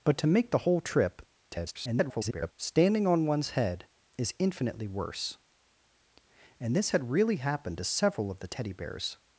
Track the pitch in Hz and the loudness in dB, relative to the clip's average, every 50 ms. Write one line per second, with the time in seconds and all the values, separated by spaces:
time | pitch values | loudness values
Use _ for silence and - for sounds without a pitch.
0 | _ 156 143 - - 151 170 226 240 - - 135 - 175 180 170 - - - 143 | _ 2 2 4 4 4 4 4 4 2 0 2 2 2 2 2 0 0 2 2
1 | 101 87 _ - - _ _ _ _ _ - 85 85 - - - - 120 113 127 | 2 2 _ -8 -20 _ _ _ _ _ -8 -8 -8 -8 -8 -8 -4 -2 0 0
2 | 175 135 - 117 104 107 - 85 - - _ - - - _ 160 170 196 214 214 | 0 0 -2 -4 -4 -4 -4 -4 -6 -6 _ -10 -12 0 _ 4 4 6 4 2
3 | 202 185 175 165 160 151 147 147 143 - - 135 117 92 87 90 - _ _ _ | 4 4 4 4 4 2 2 0 0 -2 0 0 0 0 -2 -6 -10 _ _ _
4 | _ _ _ - 123 - - - 190 190 180 - 135 113 - 113 113 101 95 101 | _ _ _ -4 -4 -4 -2 0 -2 -2 0 -2 -4 -4 -4 -4 -8 -6 -4 -4
5 | 85 - - - - - - _ _ _ _ _ _ _ _ _ _ _ _ _ | -6 -6 -6 -8 -8 -8 -10 _ _ _ _ _ _ _ _ _ _ _ _ _
6 | _ _ _ - _ _ _ _ - - _ _ 120 113 123 180 214 - - 170 | _ _ _ -20 _ _ _ _ -20 -20 _ _ -2 0 0 2 2 2 0 0
7 | 131 117 127 175 220 226 214 135 127 143 147 143 - - 170 151 90 - - - | 0 0 2 2 2 2 2 0 0 -2 -2 -2 -4 -6 -6 -4 -4 -4 0 2
8 | 202 202 190 - 107 98 92 - - - - - 113 101 95 - 87 - - - | 2 2 2 0 -4 -4 -4 -8 -10 -10 -8 -6 -6 -6 -6 -8 -8 -8 -8 -8
9 | - - - _ _ _ _ | -8 -10 -10 _ _ _ _